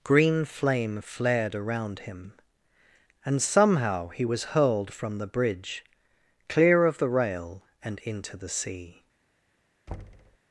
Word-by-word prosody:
Green 155 +3 +5
flame 125 -7 -2
flared 120 0 -1
around 105 -1 -5
him; 95 -1 -14 0.9
and 140 0 -1
somehow 120 - +3
he 105 +9 -4
was 120 +5 -3
hurled 110 -10 +2
from 110 -3 -7
the 105 0 -7
bridge, 105 -3 -3 0.7
clear 170 +2 +6
of 160 -2 +1
the 140 - +1
rail 95 -7 -2 0.2
and 105 -4 -8
into 105 -3 -9
the 95 0 -13
sea. 90 -2 -7
115 Hz, 120 wpm, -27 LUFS, 100-135 Hz, 0.9 s, clear